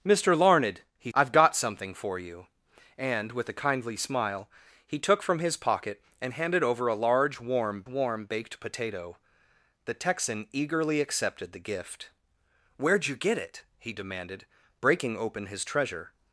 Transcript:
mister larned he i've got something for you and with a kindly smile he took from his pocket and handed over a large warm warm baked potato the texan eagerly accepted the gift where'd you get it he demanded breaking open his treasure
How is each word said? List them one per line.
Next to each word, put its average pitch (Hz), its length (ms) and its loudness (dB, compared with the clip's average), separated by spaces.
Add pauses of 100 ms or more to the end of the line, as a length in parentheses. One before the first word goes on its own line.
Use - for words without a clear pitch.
mister 190 320 6
larned 160 460 6 (160)
he - 160 -10
i've 131 180 4
got 156 240 8
something 95 380 -4
for 92 240 -4
you 87 300 -12 (500)
and 117 360 -2
with 120 160 -4
a - 120 -10
kindly 127 340 0
smile 104 540 -2 (360)
he 151 120 -6
took 202 240 2
from 175 160 0
his 165 200 -2
pocket 104 460 -2 (160)
and 127 140 -6
handed 170 300 0
over 120 240 2
a 110 140 0
large 131 380 4
warm 113 460 -2
warm 120 420 -4
baked 110 340 -6
potato 104 560 -8 (680)
the 117 80 -4
texan 120 580 -4
eagerly 151 480 -2
accepted 101 520 -4
the 92 140 -14
gift - 440 -10 (680)
where'd 165 300 2
you 139 100 -4
get 190 220 0
it - 260 -12 (140)
he 113 160 -12
demanded 95 500 -10 (380)
breaking 131 340 2
open 104 300 -6
his 95 180 -8
treasure 98 480 -4 (200)